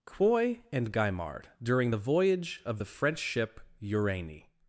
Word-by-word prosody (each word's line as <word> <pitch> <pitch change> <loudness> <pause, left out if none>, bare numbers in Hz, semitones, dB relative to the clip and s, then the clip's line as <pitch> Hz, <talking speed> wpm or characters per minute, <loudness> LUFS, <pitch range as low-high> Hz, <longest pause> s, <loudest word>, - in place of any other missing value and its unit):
Quoy 235 +4 +3
and 120 -4 -1
Gaimard 100 -6 -2
during 125 0 +3
the 115 - +1
voyage 175 - +2
of 115 -3 -4
the 105 - -4
French 145 +9 -1
ship 110 -2 -2 0.2
Uranie. 95 - -3
120 Hz, 140 wpm, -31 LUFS, 105-165 Hz, 0.2 s, Quoy